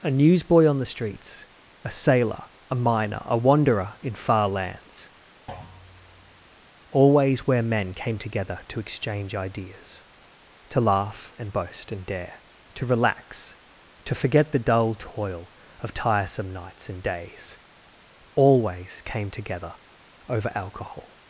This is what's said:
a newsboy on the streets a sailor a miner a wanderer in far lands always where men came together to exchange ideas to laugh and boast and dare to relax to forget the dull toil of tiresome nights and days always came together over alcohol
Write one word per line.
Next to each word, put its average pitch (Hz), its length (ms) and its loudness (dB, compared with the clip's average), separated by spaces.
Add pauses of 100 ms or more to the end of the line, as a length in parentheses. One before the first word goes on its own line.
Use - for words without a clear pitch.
a 170 60 -2
newsboy 160 580 6
on 139 120 2
the 127 60 -2
streets - 640 -8 (360)
a - 60 -6
sailor 123 540 2 (280)
a 127 40 0
miner 110 500 0
a - 100 0
wanderer 123 640 4
in 127 120 -6
far 107 340 2
lands 95 640 -6 (1800)
always 139 560 6
where 127 160 4
men 107 300 -2
came 110 260 -6
together 98 500 -6
to - 120 -6
exchange 101 540 -6
ideas 98 680 -10 (640)
to 139 100 0
laugh 101 580 0
and 104 140 -10
boast - 400 -6
and 95 140 -10
dare 90 360 -8 (340)
to 127 100 -6
relax - 720 -2 (480)
to - 80 -4
forget 147 400 2
the 131 80 2
dull 113 340 2
toil 92 580 -8 (280)
of - 120 -10
tiresome 101 600 -2
nights 92 360 -12
and 95 140 -10
days 87 560 -8 (800)
always 113 640 2
came 101 300 -6
together 87 460 -10 (500)
over 110 260 -2
alcohol - 600 -10 (140)